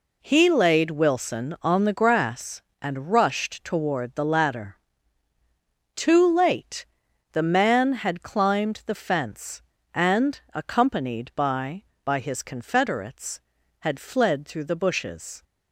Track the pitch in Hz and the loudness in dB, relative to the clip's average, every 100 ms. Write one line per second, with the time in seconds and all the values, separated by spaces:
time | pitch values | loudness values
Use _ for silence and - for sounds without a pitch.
0 | _ _ - 294 349 302 175 160 160 147 | _ _ 0 4 4 4 4 4 2 2
1 | 156 131 - 117 127 170 160 185 208 196 | 2 2 -4 -6 -8 -4 0 2 2 2
2 | 226 233 120 120 - - _ _ 143 135 | 2 2 0 -6 -14 -16 _ _ -8 -8
3 | 147 233 165 - - - - 170 151 135 | 0 2 2 0 -8 -10 -4 -2 0 -2
4 | 123 139 151 160 151 127 101 - _ _ | -4 -4 0 2 0 -2 -12 -16 _ _
5 | _ _ _ _ _ _ _ _ _ - | _ _ _ _ _ _ _ _ _ -4
6 | - 339 359 339 359 117 - - - _ | 4 6 6 4 2 0 -6 -16 -16 _
7 | _ _ _ 160 165 185 208 247 262 254 | _ _ _ -2 2 2 4 4 2 -2
8 | 196 175 - 214 196 202 214 214 - 220 | -4 -6 -6 0 2 2 -2 -6 -8 -8
9 | - 175 120 - - - _ _ _ - | -2 -2 -2 -10 -16 -16 _ _ _ 0
10 | 180 202 285 269 _ - - - 262 - | 2 2 0 -4 _ -12 -4 2 2 0
11 | 131 117 123 - 143 131 131 180 _ _ | -4 -6 -6 -2 0 0 -4 -10 _ _
12 | - 139 135 127 - 127 - 247 269 131 | -4 -2 -4 -8 -8 -12 -2 0 0 -4
13 | 101 - - - _ _ _ _ 160 139 | -8 -12 -14 -14 _ _ _ _ -4 -4
14 | - 262 220 143 147 165 147 170 190 - | -4 0 2 0 -4 -10 -4 0 0 -2
15 | 101 85 - - _ _ _ | -8 -12 -14 -18 _ _ _